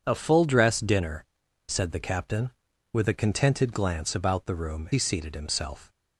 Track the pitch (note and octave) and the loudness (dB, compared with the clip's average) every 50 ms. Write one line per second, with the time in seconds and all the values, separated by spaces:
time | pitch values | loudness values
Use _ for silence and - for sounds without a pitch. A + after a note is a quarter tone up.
0 | _ C3+ A#2+ - - - D#3 E3 E3+ D3+ C3 B2 A2+ A2+ A2 - A2+ G2 G#2+ G2 | _ -2 -2 -2 2 4 4 4 6 6 6 6 6 6 4 0 0 2 2 2
1 | E2+ D#2+ D#2 D#2+ - _ _ _ _ _ _ _ _ - - - G2 E2 D#2+ G#2+ | 2 -2 -6 -10 -12 _ _ _ _ _ _ _ _ -6 -4 -2 -2 -2 -4 -6
2 | - - F#2 F2+ - - A2 G#2+ A#2+ B2+ _ _ _ _ _ _ _ _ - A2+ | -4 -4 -4 -4 -2 -4 -4 -2 -2 -4 _ _ _ _ _ _ _ _ -2 0
3 | G#2+ A2 G#2 - - G#2+ G2 - - C#3 C3+ - C3+ A#2+ - - G2+ F#2 E2+ D#2+ | 0 0 0 2 0 0 2 4 2 2 4 2 0 0 0 0 0 0 -2 -2
4 | D#2+ - - F2+ F2+ F#2+ F#2+ F#2 _ - F#2 E2 E2 D#2 D#2 D#2 E2 F2 C#3 B2+ | -6 -6 -6 -2 0 0 0 0 _ -6 -6 -4 -4 -6 -6 -8 -4 -2 -2 -2
5 | - - - E2+ D2+ D#2 D2+ D2 D2 - - - D2+ C#2+ C#2 - - _ _ _ | 0 -2 -4 -4 -6 -8 -10 -10 -6 -6 -4 -4 -4 -6 -8 -14 -18 _ _ _
6 | _ _ _ | _ _ _